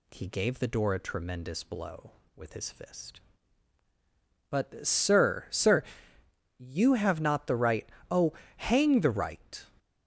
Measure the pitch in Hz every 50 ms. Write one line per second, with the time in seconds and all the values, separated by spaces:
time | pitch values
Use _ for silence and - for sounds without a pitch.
0 | _ _ - - 98 95 - 98 95 117 131 - 127 117 - 113 107 104 95 92
1 | - - - 90 85 90 90 87 85 85 82 - - _ 87 87 82 82 82 -
2 | - - _ _ _ _ _ 104 92 - - 110 - - - - - - - -
3 | - - - - _ _ _ _ _ _ _ _ _ _ _ _ _ _ _ _
4 | _ _ _ _ _ _ _ _ _ _ 143 139 131 - - - - - - -
5 | - - 202 196 147 92 92 95 - - - - - 214 196 - - - - -
6 | - - _ - _ _ _ _ _ _ _ _ 127 127 131 160 226 269 269 220
7 | 202 202 175 156 156 151 147 143 - - 127 117 120 117 117 107 - - - -
8 | - _ 180 180 175 156 - - - - - - - - 220 269 302 302 277 240
9 | 160 135 104 101 82 80 80 - _ _ - - - - _ _ _ _ _ _
10 | _